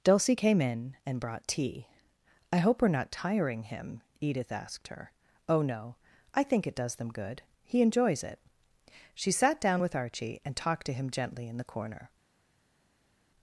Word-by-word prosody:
Dulcie 200 +6 +7
came 215 -5 +5
in 125 0 -2
and 130 -2 -3
brought 115 -2 -7
tea. - - -2 0.7
'I 175 - +6
hope 235 +8 +5
we're 240 - +8
not 140 - +1
tiring 175 - -1
him,' 115 +2 -10 0.2
Edith 140 -5 -2
asked - - -8
her. - - -14 0.4
'Oh 160 -1 +5
no. 120 -4 -4 0.4
I 275 - +5
think 250 - +1
it 145 - -5
does 125 -1 -3
them 115 -1 -7
good. 115 +4 -8 0.2
He 245 0 +3
enjoys 230 - +4
it.' - - -10 0.8
She 195 - 0
sat 260 - +5
down 185 -5 +3
with 180 -1 0
Archie 120 -2 -5
and 140 -2 -7
talked 165 -1 -1
to 145 - -2
him 130 0 -4
gently 125 -1 -4
in 115 +1 -10
the 125 - -6
corner. 110 -1 -9
140 Hz, 175 wpm, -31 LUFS, 120-195 Hz, 0.8 s, we're